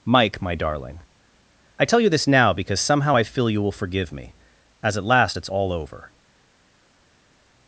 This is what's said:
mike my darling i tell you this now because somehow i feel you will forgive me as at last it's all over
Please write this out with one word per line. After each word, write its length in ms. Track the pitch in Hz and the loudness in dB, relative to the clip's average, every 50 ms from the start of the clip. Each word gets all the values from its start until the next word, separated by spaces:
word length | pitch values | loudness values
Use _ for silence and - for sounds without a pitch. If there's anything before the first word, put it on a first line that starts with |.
| _ | _
mike 380 | 110 123 127 113 101 - - | 4 4 4 4 2 -2 -6
my 140 | 101 90 87 | -6 -6 -4
darling 440 | 78 85 78 76 73 65 60 71 87 - _ _ _ _ _ _ _ _ _ _ _ _ _ _ | -4 -4 -4 -4 -6 -8 -12 -16 -16 -20 _ _ _ _ _ _ _ _ _ _ _ _ _ _
i 80 | - - | -2 0
tell 140 | - 226 240 | 2 2 2
you 100 | 226 202 | 4 4
this 160 | 165 139 - | 2 2 2
now 280 | 143 139 131 123 104 87 | 4 4 4 4 4 2
because 260 | 92 92 - 101 - | 0 -4 -4 -4 -4
somehow 380 | - - 147 147 143 151 139 | 0 0 0 0 2 2 2
i 80 | 120 110 | 2 0
feel 260 | - - 135 120 113 | 0 -2 -2 -2 0
you 120 | 107 104 | 0 0
will 80 | 101 101 | -2 -2
forgive 440 | 95 - 104 87 90 95 92 80 73 | -4 -4 -8 -4 -2 -4 -4 -4 -8
me 180 | 67 62 - - _ _ _ _ _ _ _ _ _ | -14 -14 -16 -20 _ _ _ _ _ _ _ _ _
as 140 | - 110 101 | -4 -2 -2
at 80 | 104 92 | -2 0
last 340 | 107 127 127 113 98 - | 2 4 4 4 2 -2
it's 120 | 92 - | -8 -8
all 260 | - 95 98 98 92 | -6 -4 -4 -2 -2
over 400 | 87 82 76 67 - - - - _ _ _ _ _ _ _ _ _ _ _ _ _ _ _ _ _ _ _ _ _ _ _ _ _ _ _ _ _ _ _ | -4 -6 -6 -10 -14 -20 -20 -20 _ _ _ _ _ _ _ _ _ _ _ _ _ _ _ _ _ _ _ _ _ _ _ _ _ _ _ _ _ _ _